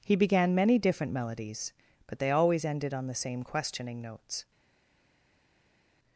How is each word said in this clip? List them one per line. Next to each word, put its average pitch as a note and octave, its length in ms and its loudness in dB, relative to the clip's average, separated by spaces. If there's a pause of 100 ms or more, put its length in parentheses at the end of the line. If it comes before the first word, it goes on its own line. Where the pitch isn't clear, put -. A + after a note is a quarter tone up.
He G#3 120 4
began F3+ 400 4
many G#3+ 240 4
different F3 340 0
melodies, A2+ 600 -6 (340)
but - 120 -10
they C3+ 120 0
always E3 340 4
ended D3 280 -2
on C3 140 -6
the B2+ 80 -6
same B2 280 -6
questioning B2 600 -6
notes. - 440 -12 (1700)